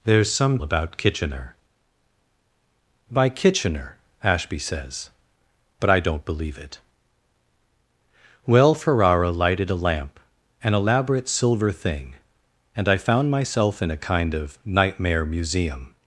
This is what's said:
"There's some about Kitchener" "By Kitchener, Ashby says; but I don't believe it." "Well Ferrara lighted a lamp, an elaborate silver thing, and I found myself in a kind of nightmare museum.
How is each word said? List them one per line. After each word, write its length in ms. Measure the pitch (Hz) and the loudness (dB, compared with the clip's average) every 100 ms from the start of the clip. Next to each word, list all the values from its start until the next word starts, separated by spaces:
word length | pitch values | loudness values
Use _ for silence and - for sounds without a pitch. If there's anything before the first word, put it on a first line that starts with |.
"There's 300 | 110 107 104 | 4 4 2
some 240 | - 135 131 | 0 0 0
about 340 | 73 80 82 - | -2 -2 -4 -2
Kitchener" 580 | 104 - 78 65 64 _ _ _ _ _ _ _ _ _ _ _ _ _ _ _ _ | -2 -2 -6 -6 -12 _ _ _ _ _ _ _ _ _ _ _ _ _ _ _ _
"By 180 | 120 131 | 0 0
Kitchener, 720 | - 196 190 90 73 69 - _ _ | 2 2 2 -2 -4 -8 -18 _ _
Ashby 360 | 104 87 - 73 | 0 0 -2 -8
says; 520 | - 73 67 - - _ _ _ _ _ _ _ | -8 -8 -10 -14 -16 _ _ _ _ _ _ _
but 100 | 101 | 2
I 120 | 95 | 4
don't 240 | 85 76 | 2 -4
believe 340 | - 80 80 69 | -6 -8 -8 -10
it." 200 | 73 - _ _ _ _ _ _ _ _ _ _ _ _ _ _ _ _ | -18 -20 _ _ _ _ _ _ _ _ _ _ _ _ _ _ _ _
"Well 300 | - 120 143 | 4 6 6
Ferrara 560 | 156 - 127 95 87 87 | 4 0 4 4 4 2
lighted 400 | 87 87 92 92 | 2 0 0 -2
a 60 | 92 | 0
lamp, 420 | 87 78 71 _ _ _ _ _ | 0 -2 -6 _ _ _ _ _
an 100 | 113 | -2
elaborate 540 | 104 101 127 135 131 - | 0 2 0 0 -4 -4
silver 420 | - 123 113 104 | -2 0 2 0
thing, 460 | - 92 73 65 65 _ _ _ _ _ | -2 -4 -6 -10 -20 _ _ _ _ _
and 140 | - 98 | -4 0
I 80 | 95 | 2
found 340 | - 117 143 | 2 0 0
myself 500 | 139 131 - 104 - | -2 -2 0 0 0
in 100 | 85 | -4
a 60 | 78 | -4
kind 380 | - 90 82 | -2 -2 0
of 240 | 78 76 - | -4 -8 -12
nightmare 600 | 104 95 95 - 90 82 | -2 0 0 0 -2 0
museum. 680 | 80 85 82 92 85 67 64 _ | -2 -4 -4 -2 -4 -6 -16 _